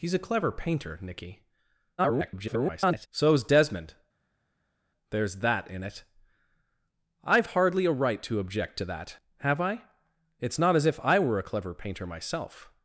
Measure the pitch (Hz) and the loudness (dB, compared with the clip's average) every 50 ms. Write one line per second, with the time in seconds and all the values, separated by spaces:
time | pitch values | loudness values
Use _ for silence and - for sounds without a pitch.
0 | - 175 185 180 - - 233 220 185 127 - - - 165 165 147 - - 80 82 | -2 -2 -2 -2 -2 -2 -2 0 0 -2 -2 -2 -2 -2 -2 -2 -4 -8 -12 -10
1 | 92 92 87 - 90 90 90 _ _ _ _ _ _ _ _ _ _ _ _ - | -10 -12 -12 -12 -14 -14 -16 _ _ _ _ _ _ _ _ _ _ _ _ 0
2 | 185 - 117 131 - - - 95 98 110 - 117 131 185 - - - - - - | 0 2 2 0 -2 -4 -8 -8 -8 -4 -2 0 0 -2 0 2 2 2 2 0
3 | - _ - - 147 156 156 139 107 - 143 151 156 135 110 87 80 80 - _ | -6 _ -2 2 4 6 6 4 4 6 6 6 6 4 0 -8 -8 -12 -18 _
4 | _ _ _ _ _ _ _ _ _ _ _ _ _ _ _ _ _ _ _ _ | _ _ _ _ _ _ _ _ _ _ _ _ _ _ _ _ _ _ _ _
5 | _ _ - 107 107 98 92 95 117 117 117 98 - - 92 92 92 104 - - | _ _ -2 -2 -2 -2 -2 -2 0 0 0 0 -4 -8 -10 -10 -10 -10 -12 -14
6 | - _ _ _ _ _ _ _ _ _ _ _ _ _ _ _ _ _ _ _ | -20 _ _ _ _ _ _ _ _ _ _ _ _ _ _ _ _ _ _ _
7 | _ _ _ _ _ 143 190 233 220 - - 180 185 185 175 190 185 170 151 127 | _ _ _ _ _ 2 2 2 2 2 2 4 4 4 4 2 2 2 2 2
8 | 135 123 107 - - - 113 104 95 90 95 107 90 - _ - 98 87 87 78 | 2 0 0 -2 -4 -4 -2 -2 -2 -2 -2 -4 -4 -4 _ -8 -6 -6 -6 -8
9 | 85 - - - _ _ _ _ - 143 143 151 175 190 214 240 - _ _ _ | -10 -14 -16 -20 _ _ _ _ -2 0 0 0 0 -4 -4 -8 -12 _ _ _
10 | _ _ _ _ _ _ _ _ - 117 - - 165 180 175 156 143 160 143 - | _ _ _ _ _ _ _ _ -6 -4 0 2 2 4 4 6 4 4 2 2
11 | - 127 170 202 180 127 110 98 92 - - 107 98 92 85 - - 104 92 - | 2 2 4 4 4 2 0 0 -2 -2 -4 -4 -4 -6 -10 -6 -6 -8 -6 -6
12 | 95 90 85 82 - - - 165 123 - - - - - _ _ | -8 -10 -8 -10 -8 -6 -6 -6 -6 -10 -14 -20 -20 -20 _ _